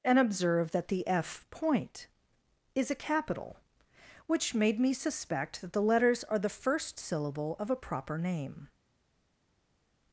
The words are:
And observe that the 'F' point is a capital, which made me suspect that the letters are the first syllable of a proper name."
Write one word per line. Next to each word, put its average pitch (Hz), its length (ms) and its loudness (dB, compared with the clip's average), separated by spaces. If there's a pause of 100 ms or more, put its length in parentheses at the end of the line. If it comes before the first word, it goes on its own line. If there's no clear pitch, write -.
And 254 140 6
observe 175 540 4
that 175 160 0
the 185 200 -2
'F' - 440 -2
point - 560 -2 (680)
is 269 160 0
a 285 60 -2
capital, - 640 -4 (680)
which - 300 0
made 214 240 4
me 262 140 4
suspect - 680 -4
that 180 120 -12
the 208 80 2
letters 233 420 4
are 214 160 -2
the 196 100 -2
first - 500 -4
syllable 151 600 -4
of 214 100 -6
a 254 60 0
proper 151 420 -6
name." 160 520 -6 (1400)